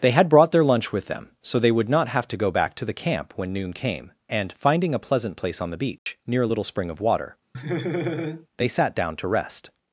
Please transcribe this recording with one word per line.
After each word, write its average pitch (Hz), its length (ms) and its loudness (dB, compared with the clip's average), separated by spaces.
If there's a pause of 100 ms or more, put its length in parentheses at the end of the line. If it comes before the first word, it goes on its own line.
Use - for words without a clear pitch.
They 127 100 4
had 165 180 6
brought 156 220 8
their 165 120 6
lunch 123 280 2
with 101 140 -4
them, - 260 -8 (120)
so - 160 0
they 117 120 6
would 113 160 2
not 143 200 0
have 120 220 -2
to 113 80 -6
go 101 120 0
back 85 260 0
to - 100 -8
the 104 80 -6
camp 107 420 -6
when 95 180 -6
noon 95 180 -6
came, 87 400 -8 (160)
and, 101 260 -4
finding 156 420 0
a 113 40 -2
pleasant 110 380 -2
place 87 240 -4
on 87 80 -4
the 82 80 -8
beach, - 480 -8
near 123 160 0
a 120 60 2
little 113 180 -2
spring 92 260 -4
of 82 120 -10
water, 98 340 -2 (1200)
they 123 120 -2
sat 143 280 0
down 82 220 -4
to 92 100 -6
rest. - 420 -4 (220)